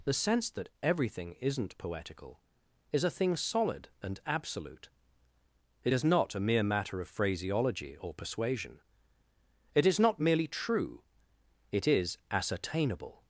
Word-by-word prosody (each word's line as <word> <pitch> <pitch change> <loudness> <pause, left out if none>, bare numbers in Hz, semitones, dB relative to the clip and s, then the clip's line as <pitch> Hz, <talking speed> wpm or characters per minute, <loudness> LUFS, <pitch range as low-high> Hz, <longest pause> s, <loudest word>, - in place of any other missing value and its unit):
The 140 - +1
sense 225 - +2
that - - -8
everything 120 - 0
isn't 130 -6 -2
poetical - - -10 0.5
is 150 - +2
a 180 - +3
thing 185 -2 +1
solid 225 +6 0
and 95 -1 -6
absolute; - - -5 0.9
it 125 - +3
is 130 +2 +2
not 170 -8 +4
a 100 - -3
mere 115 +2 +4
matter 105 -2 0
of 90 - -8
phraseology 95 - -1
or - - -9
persuasion. 115 +1 -4 0.9
It 145 - +6
is 190 +1 +6
not 220 -5 +5
merely 160 0 +4
true, 230 +5 -2 0.7
it 100 +8 0
is 90 - +3
ascertainable. 155 -6 -2
130 Hz, 135 wpm, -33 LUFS, 100-165 Hz, 0.9 s, It